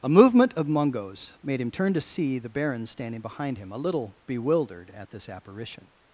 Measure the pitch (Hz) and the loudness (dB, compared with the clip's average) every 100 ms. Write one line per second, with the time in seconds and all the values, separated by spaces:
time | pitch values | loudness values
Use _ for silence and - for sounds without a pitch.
0 | 127 170 254 240 247 - 147 147 147 123 | 6 8 10 8 4 2 0 2 2 -2
1 | 98 98 - - 147 131 120 - 190 170 | -8 -14 -16 -10 -4 -2 -2 0 0 0
2 | - - 143 131 117 143 147 120 113 - | -2 -4 -2 -2 -4 -4 -2 -4 -8 -8
3 | 117 113 110 - 143 113 95 110 170 165 | -10 -8 -10 -6 -6 -6 -8 -6 -2 -2
4 | 107 - - 123 123 165 131 87 87 104 | -4 -12 -6 -4 2 2 0 -8 -16 -16
5 | 98 104 - 92 - 101 113 - 92 _ | -14 -14 -12 -14 -14 -12 -12 -14 -20 _
6 | _ | _